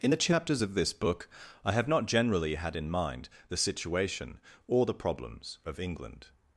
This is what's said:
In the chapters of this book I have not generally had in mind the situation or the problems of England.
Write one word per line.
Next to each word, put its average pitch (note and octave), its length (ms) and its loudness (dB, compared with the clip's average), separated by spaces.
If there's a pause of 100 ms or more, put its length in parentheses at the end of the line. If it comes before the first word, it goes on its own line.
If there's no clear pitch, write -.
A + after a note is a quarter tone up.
In B2 60 4
the D#3 160 4
chapters E3 400 2
of G2 140 0
this E2+ 180 2
book - 340 -2 (380)
I G2+ 60 4
have A#2 160 2
not D3+ 180 2
generally G2+ 480 2
had E2 220 -4
in D2+ 120 -4
mind D#2 420 -4 (200)
the F2 80 -4
situation F2+ 800 -2 (280)
or B2 180 4
the A2 80 -2
problems - 720 -6
of E2 140 -8
England. - 480 -8 (300)